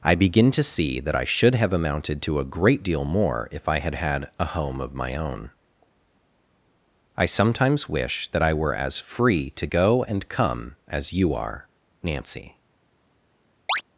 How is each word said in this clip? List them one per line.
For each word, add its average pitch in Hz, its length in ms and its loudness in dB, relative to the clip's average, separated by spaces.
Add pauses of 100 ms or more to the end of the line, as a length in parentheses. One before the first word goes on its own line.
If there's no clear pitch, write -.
I 82 120 4
begin 98 360 6
to 147 120 2
see 69 360 0
that 71 160 -4
I 65 100 -2
should 120 300 4
have 110 180 0
amounted 76 500 -2
to 76 160 0
a 69 60 -2
great 90 360 2
deal 80 240 -2
more 73 460 0
if - 180 -6
I 78 80 0
had 73 160 -2
had 69 460 -4
a 85 60 2
home 69 360 -4
of 65 140 -8
my 64 200 -4
own. 64 360 -6 (1600)
I 87 120 2
sometimes 131 600 2
wish - 440 -4
that 80 100 0
I 80 100 4
were 78 220 0
as 67 240 -2
free 90 540 0
to - 160 -6
go 101 380 2
and 107 260 -4
come 62 480 -2 (100)
as 73 240 -6
you 87 220 2
are, 55 360 -6 (360)
Nancy." - 540 -6 (1400)